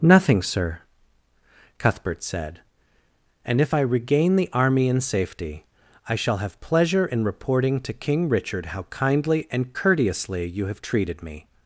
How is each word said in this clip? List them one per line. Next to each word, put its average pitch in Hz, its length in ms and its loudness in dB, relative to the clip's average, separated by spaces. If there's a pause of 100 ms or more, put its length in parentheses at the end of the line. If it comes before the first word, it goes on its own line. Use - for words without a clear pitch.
"Nothing, 165 380 8
sir," 85 380 -4 (960)
Cuthbert - 460 -2
said; 82 380 -8 (840)
"and 120 160 0
if 151 140 0
I 151 60 0
regain 139 560 2
the 185 180 0
army 131 340 2
in 127 120 2
safety, 87 680 -4 (440)
I 117 60 0
shall 110 220 -2
have 98 240 -6
pleasure 170 460 2
in 117 180 0
reporting 131 560 0
to 127 120 -8
King 156 360 -2
Richard 98 380 -2
how 90 180 -8
kindly 147 680 0
and 127 240 -4
courteously 98 760 0
you 95 200 -4
have 101 160 -8
treated 92 400 -2
me." 76 240 -14 (180)